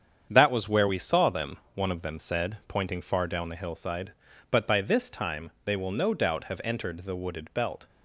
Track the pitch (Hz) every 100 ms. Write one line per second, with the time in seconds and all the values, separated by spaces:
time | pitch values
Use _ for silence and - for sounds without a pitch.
0 | _ _ _ 110 143 123 104 107 101 92
1 | - 175 156 90 71 80 _ - 95 85
2 | 85 80 - 85 90 107 - 104 95 90
3 | - 95 85 85 85 82 87 82 92 87
4 | 95 _ _ - _ 117 - 104 101 233
5 | - - 92 76 82 _ - 101 92 104
6 | 202 160 92 80 - 90 101 - 95 85
7 | 95 92 90 85 78 - 113 76 - _